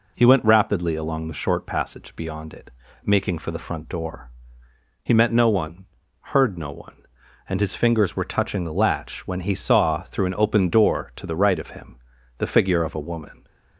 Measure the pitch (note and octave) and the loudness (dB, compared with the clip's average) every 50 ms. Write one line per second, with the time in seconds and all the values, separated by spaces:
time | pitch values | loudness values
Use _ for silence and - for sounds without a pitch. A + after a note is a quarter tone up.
0 | _ _ _ - B2 A#2+ C3 C3 - A2 A2 A2 G2+ - G2+ E2+ E2+ E2+ D#2+ D#2 | _ _ _ 4 6 6 6 6 6 4 4 4 4 2 -2 -2 0 -2 -2 -2
1 | D#2 D#2+ D#2+ D#2+ D#2+ D#2+ D#2 - - - F#2 E2 - - E2 D#2 C#2+ - - - | -2 -4 -4 -4 -4 -6 -8 -4 -2 -2 -2 -2 -4 -4 -4 -4 -4 -6 -10 -16
2 | - - _ - E2 D#2+ D2+ D#2 D#2+ D#2 - - - - - _ _ - - _ | -18 -16 _ -8 -8 -8 -8 -10 -10 -12 -14 -16 -18 -20 -20 _ _ -20 -20 _
3 | _ - G2+ G2 - - F2 E2 - - E2 E2 - - F2 D#2+ D#2 - - E2+ | _ 2 2 2 2 0 -4 -4 -6 -6 -8 -8 -6 -6 -8 -8 -6 -6 -6 -6
4 | E2 D#2+ - - - - - - - - - - - _ _ _ _ _ _ _ | -6 -6 -8 -12 -16 -20 -20 -20 -20 -20 -20 -20 -20 _ _ _ _ _ _ _
5 | _ - A#2 A2 A#2 A2+ A2+ A#2 A#2+ A2+ G#2+ F#2 D#2+ E2 E2+ F#2 F#2+ _ _ _ | _ 2 4 4 4 4 4 2 2 4 2 0 -2 -4 -10 -16 -20 _ _ _
6 | _ _ _ _ _ - - C#3 C3+ A2 F#2 E2+ D#2 C#2+ C#2+ E2 - - - _ | _ _ _ _ _ 0 2 2 2 2 -2 -6 -8 -8 -8 -10 -14 -18 -20 _
7 | _ _ _ _ _ _ _ _ _ - F#2+ F2+ G#2 F#2+ - - - A#2+ A#2+ A2 | _ _ _ _ _ _ _ _ _ -4 0 0 0 -2 0 0 2 2 4 2
8 | G#2 F2+ - F#2+ F2+ - - - G#2+ - - G2 F2 E2 D#2 F#2 G#2+ G2 D2+ C#2+ | 2 0 0 -6 -6 -4 -2 -4 -4 -2 -4 -4 -4 -2 0 0 2 2 0 -2
9 | - - - - - - F#2 F#2 E2+ G2+ F#2+ - - - B2 G#2+ F2+ D#2+ D#2+ D#2 | -6 -14 -16 -12 -6 -6 -6 -4 -2 -2 -2 -2 2 2 4 4 4 2 0 -2
10 | - - - - F#2+ F2+ F#2 - G#2+ G#2+ - G#2 F#2 F2 E2 A2 G#2+ F#2 D#2 D2+ | -6 -8 -4 -2 -2 -2 2 0 0 2 4 2 2 4 4 4 4 4 2 -2
11 | D2 - - - - E2+ D#2+ E2 G2 G2+ F#2+ D#2+ D#2 - - D#2+ D#2+ - - - | -6 -8 -14 -12 -8 -6 0 2 2 2 2 0 -4 -10 -14 -16 -16 -16 -20 -20
12 | _ _ _ _ _ _ _ _ G#2+ - - A#2+ F#2+ F#2+ F2 E2+ E2 D#2 - D#2 | _ _ _ _ _ _ _ _ -6 2 2 2 4 4 2 2 0 -2 -4 -6
13 | D2 E2 E2+ E2 D2+ - - - _ _ _ _ _ _ _ | -6 -6 -8 -8 -8 -12 -18 -20 _ _ _ _ _ _ _